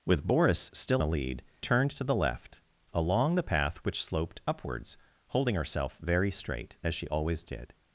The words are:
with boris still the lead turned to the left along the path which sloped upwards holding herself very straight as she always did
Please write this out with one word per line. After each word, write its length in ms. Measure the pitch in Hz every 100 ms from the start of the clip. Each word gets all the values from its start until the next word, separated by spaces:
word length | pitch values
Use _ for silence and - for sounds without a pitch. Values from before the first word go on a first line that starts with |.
with 220 | - 85
boris 460 | 87 139 160 87 -
still 300 | - - 127
the 80 | 76
lead 360 | 80 64 64 - _
turned 300 | - 123 135
to 120 | -
the 120 | 127 117
left 440 | 71 58 - - _ _ _
along 440 | 87 82 101 143 180
the 80 |
path 340 | - 82 71 -
which 260 | - -
sloped 380 | - 82 82 - -
upwards 520 | 156 - 58 - - _ _ _
holding 280 | 127 135 95
herself 420 | 80 80 69 -
very 280 | 80 87 101
straight 460 | - - 60 - -
as 100 | 85
she 140 | - -
always 340 | 78 80 82
did 320 | - 55 - - _